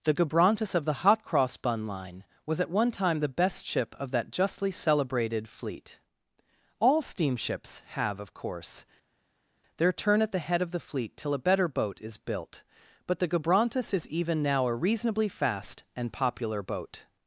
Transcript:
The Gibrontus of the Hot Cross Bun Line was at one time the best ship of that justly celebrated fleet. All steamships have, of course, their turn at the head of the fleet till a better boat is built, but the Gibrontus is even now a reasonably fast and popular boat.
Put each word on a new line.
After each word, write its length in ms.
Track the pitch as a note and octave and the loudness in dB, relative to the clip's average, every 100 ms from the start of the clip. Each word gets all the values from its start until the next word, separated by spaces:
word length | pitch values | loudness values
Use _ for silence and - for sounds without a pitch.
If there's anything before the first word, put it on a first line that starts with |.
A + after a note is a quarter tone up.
The 120 | - | 0
Gibrontus 580 | D3+ D#3+ D#3+ F#3 A3 G#3+ | 2 2 4 4 4 0
of 120 | F3 | 0
the 200 | D3 C#3 | 0 2
Hot 180 | F#3+ A3 | 4 4
Cross 340 | - D3+ B2+ - | 2 2 2 0
Bun 280 | B2+ A2+ | -2 0
Line 380 | A2 F#2+ F#2 F2+ - _ - | -4 -6 -8 -12 -18 _ -4
was 120 | D#3 | -2
at 120 | D#3+ | 0
one 180 | F#3 A#3+ | 2 0
time 300 | A3+ F#3 D#3+ | 2 0 2
the 100 | D3 | 0
best 380 | C3 F#3 - - | 2 0 0 -2
ship 260 | C#3+ A#2 - | -2 -2 -4
of 100 | C3+ | -2
that 220 | B2+ - | -2 -2
justly 400 | - G3 - G3 | -2 -2 0 -4
celebrated 760 | F3+ - D3+ C3 B2+ A2+ A2+ A2 | -2 2 2 2 0 0 -2 -4
fleet. 520 | - A2+ F2+ - - _ _ _ _ _ _ _ _ | -8 -8 -8 -14 -20 _ _ _ _ _ _ _ _
All 240 | A#3+ D#4 | 2 2
steamships 760 | - - D3 B2 - G2 - - - | -2 0 0 0 -2 -4 -6 -18 -10
have, 280 | - A2+ G2 | -4 -2 -4
of 140 | G#2 | -10
course, 540 | - A2 F2 - - - _ _ _ _ _ _ _ _ - | -8 -6 -6 -10 -14 -16 _ _ _ _ _ _ _ _ 0
their 160 | F3 | 0
turn 300 | F3+ G#3+ G#3 | 2 2 4
at 80 | A3 | 4
the 80 | F#3 | 0
head 240 | D3 F3 | 0 0
of 80 | F3 | 0
the 80 | E3+ | -4
fleet 400 | - C#3 - - | -4 -4 -4 -4
till 160 | D3 | -2
a 100 | C#3 | 0
better 240 | F3+ F#3+ F3 | 2 4 2
boat 320 | C3+ G#2+ - | 0 -2 -2
is 160 | A2 G#2+ | -10 -10
built, 460 | - G2+ D#2+ - _ _ - _ | -4 -4 -4 -14 _ _ -20 _
but 140 | - F3+ | -6 -2
the 100 | E3 | 0
Gibrontus 640 | E3+ D#3 F#3+ A#3 C4 A#3+ | 0 2 2 2 -2 -2
is 140 | F3+ - | -4 -2
even 340 | E3 E3+ D#3 | -2 0 0
now 260 | D3 C#3 B2+ | 2 2 2
a 60 | |
reasonably 560 | A#2+ F3 A3+ A#3 G#3 G#3+ | 2 0 0 0 0 -2
fast 540 | - C3 G2+ - - _ | 0 -2 -2 -8 -16 _
and 160 | - A#2+ | -6 -6
popular 520 | - C3 - A2+ G#2+ | 0 -2 0 -4 -4
boat. 460 | G2 G2 E2 - - _ | -4 -6 -6 -14 -20 _